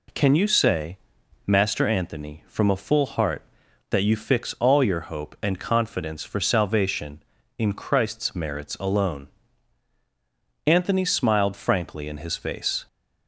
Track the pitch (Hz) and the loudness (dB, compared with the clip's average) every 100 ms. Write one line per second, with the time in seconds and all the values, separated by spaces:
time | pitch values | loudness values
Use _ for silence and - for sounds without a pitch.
0 | - - 143 147 208 - 123 85 78 95 | -14 2 4 4 2 2 2 2 -4 -12
1 | _ _ _ _ - 98 104 - 120 101 | _ _ _ _ 2 2 2 0 0 0
2 | 87 78 76 76 _ - 104 95 - 151 | -2 -8 -10 -12 _ 0 2 0 0 0
3 | 139 - 98 73 _ _ _ _ _ 101 | 0 0 -2 -2 _ _ _ _ _ 0
4 | 104 107 - 123 - - 123 143 120 85 | 2 0 2 0 0 0 2 4 2 0
5 | 78 78 76 - 104 92 - 117 113 - | -4 -8 -8 -6 -4 -4 0 0 0 -4
6 | 78 80 - 104 - 117 104 107 98 - | -6 -8 -6 -4 0 2 2 2 0 -2
7 | 73 73 _ _ _ - 107 98 - 139 | -8 -12 _ _ _ -2 -2 -2 -2 0
8 | 113 - - 87 78 73 76 - 98 101 | 0 -4 -8 -4 -4 -6 -10 -6 -2 0
9 | 95 71 69 _ _ _ _ _ _ _ | 0 -4 -12 _ _ _ _ _ _ _
10 | _ _ _ _ _ _ - 170 175 185 | _ _ _ _ _ _ 2 2 4 0
11 | 185 - 120 107 101 98 - 98 87 78 | 0 0 2 4 2 -2 0 0 -2 -8
12 | 76 76 85 - 80 - - - - _ | -8 -6 -6 -6 -6 -6 -6 -6 -10 _
13 | _ _ | _ _